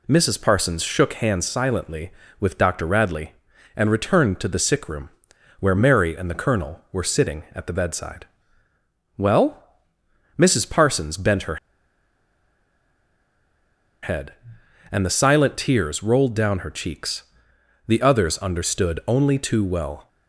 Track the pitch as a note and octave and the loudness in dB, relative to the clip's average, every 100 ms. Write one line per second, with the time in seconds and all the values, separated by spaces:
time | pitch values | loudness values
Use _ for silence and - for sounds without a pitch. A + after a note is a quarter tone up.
0 | - D#3 E3 - - G2 - E2 - - | 2 2 2 0 2 2 0 -4 -4 0
1 | C#3+ - A2+ F#2 - B2+ C3 G#2+ - D#2+ | 0 2 -2 0 -2 -2 -2 -2 -4 -10
2 | E2+ - - _ F#2+ - F#2+ - E2 G#2 | -12 -16 -20 _ -4 2 0 0 0 2
3 | G#2+ D#2 D#2+ _ _ _ - - G#2+ A2 | 0 -2 -10 _ _ _ -16 -2 0 0
4 | - F#3 B2 F#2 G2 F2 - C#3+ - D2 | 2 2 2 0 -4 -2 0 -2 -2 -10
5 | C2+ _ _ _ _ - F#2+ F#2+ C3+ A#2+ | -12 _ _ _ _ -2 2 4 4 4
6 | E2+ D#2 F2+ E2 - A2+ C#2 D#2+ _ F#2 | 2 -2 -6 -4 -2 -2 -2 -12 _ -6
7 | - - F2+ D2+ - - - F2+ F2 - | -2 0 0 -2 -10 -12 -6 -4 -4 -6
8 | - - - _ _ _ _ _ _ _ | -10 -14 -20 _ _ _ _ _ _ _
9 | _ - G2+ B2+ C#4+ - _ _ _ _ | _ -2 2 4 2 -2 _ _ _ _
10 | _ _ _ - F3+ - - - D3 - | _ _ _ 2 4 4 -2 2 2 2
11 | D2+ E2+ G2 G2 - D2+ _ _ _ _ | -6 -2 0 0 -2 -10 _ _ _ _
12 | _ _ _ _ _ _ _ _ _ _ | _ _ _ _ _ _ _ _ _ _
13 | _ _ _ _ _ _ _ _ _ _ | _ _ _ _ _ _ _ _ _ _
14 | - E2 C2+ - A#2 A2+ _ _ - G2+ | -6 -6 -8 -18 -20 -20 _ _ -6 -2
15 | F2+ - C#3 D3+ C#3 - - B2 D2+ D2+ | 0 2 4 4 2 0 -2 0 0 -4
16 | G#2 B2 C3+ A2 G#2+ F#2+ D#2 - F2 D2 | 0 2 2 0 0 -2 -6 -10 -10 -8
17 | - - _ _ _ _ _ _ - A2 | -8 -10 _ _ _ _ _ _ 0 4
18 | C3 A#2+ E2 - G2 E2+ - - F2+ E2 | 4 4 2 -2 -4 -4 -4 0 -2 -2
19 | - B2 C#3 C#3 - A2+ F#2+ F2 C#2+ D2 | -2 2 2 0 0 0 0 -2 -6 -10
20 | _ _ | _ _